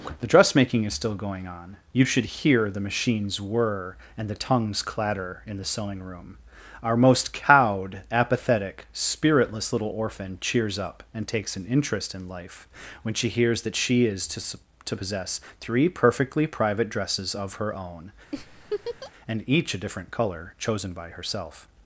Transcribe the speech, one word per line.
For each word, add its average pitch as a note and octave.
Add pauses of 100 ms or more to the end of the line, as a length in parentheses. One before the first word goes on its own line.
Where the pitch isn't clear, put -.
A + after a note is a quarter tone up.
(180)
The A#2+
dressmaking C3
is G#2
still A2
going F#2+
on. F2 (160)
You C3
should B2+
hear A2+
the G2
machines G2+
whir G2+ (220)
and A2
the G#2
tongues A2+
clatter G2
in G#2
the F#2+
sewing G2+
room. F2+ (480)
Our A#2
most B2+
cowed, G2+ (140)
apathetic, A#2
spiritless A#2+
little G#2+
orphan G2+
cheers G#2+
up F2+ (100)
and A2
takes G#2+
an F#2
interest B2
in F#2
life F2+ (360)
when A2+
she A#2
hears A#2
that G#2+
she B2
is G2
to - (420)
to -
possess F#2+ (180)
three C3
perfectly C#3+
private G#2+
dresses G2
of G2
her G#2+
own, F2 (1120)
and A2
each D#3
a F#2+
different F#2+
color, F2+
chosen G#2
by E2+
herself. F2 (180)